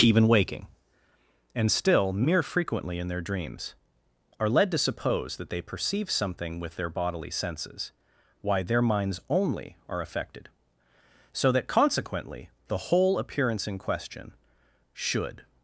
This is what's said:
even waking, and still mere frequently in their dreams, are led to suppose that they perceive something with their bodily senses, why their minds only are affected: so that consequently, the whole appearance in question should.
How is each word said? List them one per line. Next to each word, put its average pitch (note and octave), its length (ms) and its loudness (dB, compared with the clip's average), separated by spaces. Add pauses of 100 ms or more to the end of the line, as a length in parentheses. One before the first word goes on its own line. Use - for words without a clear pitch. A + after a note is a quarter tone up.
even A2+ 240 6
waking, A2 400 4 (840)
and A2 180 2
still G#2 420 4
mere D3 300 2
frequently G#2 560 -2
in F2 80 -4
their F2+ 140 -2
dreams, E2+ 540 -6 (640)
are G#2+ 100 4
led F3 220 4
to E3+ 60 0
suppose G2+ 600 0
that F2 120 -8
they F2 120 -4
perceive - 480 -4
something E2+ 500 -4
with E2+ 180 -6
their E2+ 140 -4
bodily E2+ 400 -4
senses, - 640 -8 (500)
why G2 200 2
their A#2 200 2
minds G2+ 380 2 (100)
only C#3+ 460 -2 (120)
are F2+ 140 -4
affected: - 460 -8 (840)
so C3 180 4
that B2 160 0
consequently, F#2+ 840 0 (180)
the G2 100 -2
whole F#3 400 2
appearance A#2 500 -2
in G2 100 -6
question - 560 -6 (600)
should. - 500 -4 (200)